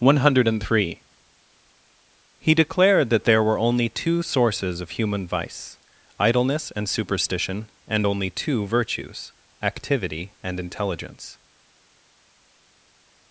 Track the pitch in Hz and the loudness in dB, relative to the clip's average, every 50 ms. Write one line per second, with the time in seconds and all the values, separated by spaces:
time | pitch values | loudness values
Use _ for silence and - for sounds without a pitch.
0 | 120 131 147 143 135 147 135 131 117 113 110 107 - - 117 110 98 85 82 - | 6 6 4 6 4 4 4 4 4 2 0 0 -2 0 2 2 2 0 -4 -10
1 | _ _ _ _ _ _ _ _ _ _ _ _ _ _ _ _ _ _ _ _ | _ _ _ _ _ _ _ _ _ _ _ _ _ _ _ _ _ _ _ _
2 | _ _ _ _ _ _ _ _ - 156 156 151 156 - - - 185 196 202 175 | _ _ _ _ _ _ _ _ 0 2 4 4 2 0 2 2 4 4 4 4
3 | 143 113 117 107 - 120 110 113 110 107 110 90 110 120 120 120 120 113 _ - | 4 2 2 2 4 4 4 4 4 2 2 2 2 2 2 2 0 -2 _ -4
4 | - 165 170 170 170 - - 135 120 113 101 - 98 92 87 87 90 - - - | -2 0 0 0 -2 -2 2 2 2 2 2 -2 -4 -4 -4 -4 -8 -8 -4 -2
5 | 113 104 101 101 95 87 98 85 85 80 - - - - - _ _ _ _ _ | -2 -2 -2 -4 -4 -4 -4 -4 -4 -6 -12 -16 -16 -18 -20 _ _ _ _ _
6 | _ _ _ - 104 113 117 123 123 131 143 156 - - - 104 104 - - - | _ _ _ 0 0 2 2 2 2 0 -2 -4 -6 -8 -6 -6 -6 -4 -4 -4
7 | 104 - 101 90 - - 95 87 - - 95 104 113 - _ _ _ - 107 104 | -2 -2 -2 -2 -2 -4 -4 -4 -4 -6 -6 -8 -8 -12 _ _ _ -4 -2 0
8 | 104 101 101 101 98 92 - - - 151 139 110 104 95 110 120 117 - - - | 0 0 0 0 -4 -4 -6 -6 -4 -2 -2 -2 -2 0 0 0 0 -2 -6 -10
9 | - 82 - - - - _ _ _ _ _ _ 107 101 - - - - 143 123 | -10 -12 -14 -16 -18 -18 _ _ _ _ _ _ -4 -4 -4 -6 -4 -4 -4 -2
10 | 101 82 78 80 90 95 _ _ - 92 92 90 90 87 - - 104 98 87 78 | -2 -6 -6 -8 -10 -12 _ _ -8 -6 -6 -6 -6 -8 -6 -4 -4 -4 -4 -6
11 | 82 78 71 - - - - _ _ _ _ _ _ _ _ _ _ _ _ _ | -10 -14 -14 -18 -20 -20 -20 _ _ _ _ _ _ _ _ _ _ _ _ _
12 | _ _ _ _ _ _ _ _ _ _ _ _ _ _ _ _ _ _ _ _ | _ _ _ _ _ _ _ _ _ _ _ _ _ _ _ _ _ _ _ _
13 | _ _ _ _ _ _ | _ _ _ _ _ _